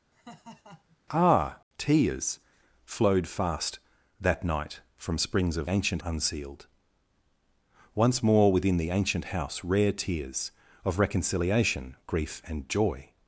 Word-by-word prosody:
Ah, 170 +2 +4 0.2
tears 145 - +2 0.5
Flowed 95 -4 +2
fast, - - -3 0.4
that - - +1
night, 75 -3 -4 0.2
from 80 - -5
springs 90 -5 0
of 80 +2 -4
ancient 95 -1 0
unsealed 75 -4 -4 1.3
Once 125 +3 +3
more 105 -2 +6
within 95 0 +2
the 80 0 -2
ancient 100 +1 0
house - - -5
rare 100 +2 +3
tears 80 -9 -4 0.3
Of - - -2
reconciliation, 85 - +1
grief, 80 0 -4
and 75 -4 -8
joy! 100 - -1
90 Hz, 110 wpm, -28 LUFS, 80-100 Hz, 1.3 s, more